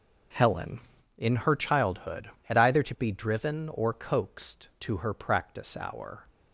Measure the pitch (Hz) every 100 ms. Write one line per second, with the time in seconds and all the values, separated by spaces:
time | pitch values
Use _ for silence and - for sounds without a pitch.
0 | _ _ _ - 120 85 - 120 - _
1 | _ - 113 120 151 147 - 147 107 90
2 | 90 85 110 - - 117 120 147 - -
3 | 117 98 110 110 151 151 156 - 113 -
4 | - 135 95 - - - - _ - 101
5 | 113 101 - 101 - - - - 92 -
6 | 50 - - _ _